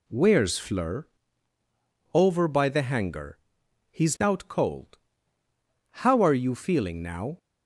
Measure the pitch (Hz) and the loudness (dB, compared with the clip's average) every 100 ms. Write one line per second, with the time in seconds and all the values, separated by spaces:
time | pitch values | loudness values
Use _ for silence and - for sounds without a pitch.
0 | _ 117 196 185 95 - - 95 82 107 | _ 0 4 4 2 -2 -4 -4 -4 -8
1 | - _ _ _ _ _ _ _ _ _ | -10 _ _ _ _ _ _ _ _ _
2 | _ 160 190 170 170 143 139 143 127 131 | _ 2 4 2 0 2 2 0 -2 -2
3 | 95 76 73 - _ _ _ _ _ - | -2 -6 -12 -16 _ _ _ _ _ -2
4 | 160 - 208 190 - - 110 69 - _ | -2 0 -2 -2 -4 -2 -2 -4 -16 _
5 | _ _ _ _ _ _ _ _ _ - | _ _ _ _ _ _ _ _ _ -2
6 | 240 262 180 135 127 123 - 165 92 85 | 2 4 4 4 0 -4 -2 0 -2 -6
7 | 85 85 113 175 _ _ | -8 -8 -8 -10 _ _